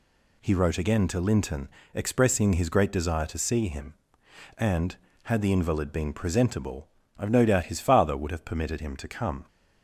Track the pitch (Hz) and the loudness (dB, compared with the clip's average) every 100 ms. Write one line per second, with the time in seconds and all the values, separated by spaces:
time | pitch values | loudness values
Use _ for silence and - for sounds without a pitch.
0 | _ _ _ _ - 92 87 85 90 110 | _ _ _ _ 0 2 2 2 0 2
1 | 90 92 92 107 - 73 69 - _ - | 2 0 2 2 0 -6 -8 -16 _ -8
2 | - - 127 - 104 87 85 101 98 95 | -4 2 2 4 2 2 2 2 2 0
3 | 85 80 76 - - 120 104 73 73 - | 0 -2 -4 -6 -2 0 -2 -6 -12 -20
4 | _ _ _ - - - 113 85 90 - | _ _ _ -20 -20 -4 0 2 0 -6
5 | _ _ - 113 101 95 82 78 73 80 | _ _ -2 0 2 2 2 -2 -2 -4
6 | 76 71 90 95 123 - 65 65 - _ | -6 -4 -2 2 2 0 -10 -12 -16 _
7 | _ - 101 120 113 95 - 87 - 127 | _ -10 2 4 6 4 0 -6 2 4
8 | 80 71 73 85 - 82 78 80 78 67 | 4 -2 -6 -8 -6 -4 -4 -4 -8 -10
9 | 78 - 110 69 - _ _ _ | -12 -6 -6 -6 -12 _ _ _